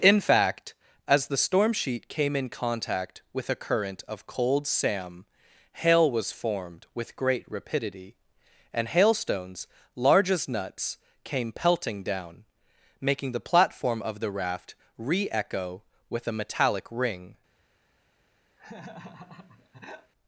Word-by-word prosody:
In 200 +2 +10
fact, 205 - +3 0.3
as 140 0 +5
the 140 - -3
storm 200 - +4
sheet 125 - -2
came 145 -2 0
in 130 -2 -2
contact 115 -7 -4
with - - -4
a - - +1
current 95 -2 -3
of 105 -2 -10
cold 135 +3 0
sam, 90 -6 -1 0.5
hail 165 -2 +5
was 115 -4 -1
formed 95 -7 -5
with 120 -1 -6
great 130 -1 0
rapidity, 95 +4 -6 0.6
and 115 0 -1
hailstones, 175 - +2 0.3
large 180 +10 +6
as 175 -8 +1
nuts, 105 -6 -4 0.3
came 120 -4 -3
pelting 155 - +1
down, 95 0 -6 0.6
making 135 -1 0
the 120 - -5
platform 130 -10 +3
of 110 -1 -5
the 105 -2 -3
raft 90 -2 -5 0.2
re 170 - 0
echo 95 -3 -4 0.3
with 120 0 -5
a 115 - -1
metallic 105 -1 0
ring. 115 -7 -4
120 Hz, 120 wpm, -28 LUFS, 100-145 Hz, 0.6 s, In